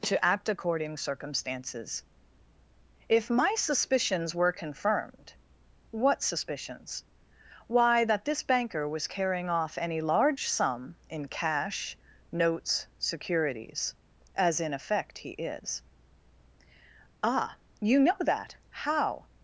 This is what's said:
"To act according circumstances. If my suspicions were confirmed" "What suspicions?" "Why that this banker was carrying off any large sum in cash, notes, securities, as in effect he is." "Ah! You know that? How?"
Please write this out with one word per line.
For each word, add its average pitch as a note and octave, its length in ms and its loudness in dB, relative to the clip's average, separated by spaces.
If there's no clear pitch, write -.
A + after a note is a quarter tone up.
"To - 200 0
act F#3+ 240 2
according D#3+ 480 -2
circumstances. C3 1040 -6
If A3 220 4
my C#4 260 4
suspicions G3 800 0
were F3 180 4
confirmed" - 840 -4
"What A#3+ 320 2
suspicions?" - 800 -6
"Why A#3 380 6
that G#3+ 200 2
this D4 160 0
banker A3 480 0
was D3+ 160 -4
carrying F#3 420 -2
off E3 300 -2
any D#3+ 240 -2
large G3+ 480 2
sum C3 480 -2
in D3+ 200 -6
cash, D#3 720 -4
notes, E3+ 560 0
securities, D#3 960 -2
as F3 240 4
in D#3 140 -2
effect D3 460 -4
he - 140 -10
is." - 500 -6
"Ah! A#3+ 360 0
You A#3 180 6
know D#4 220 6
that? C#3+ 340 0
How?" B3 560 -2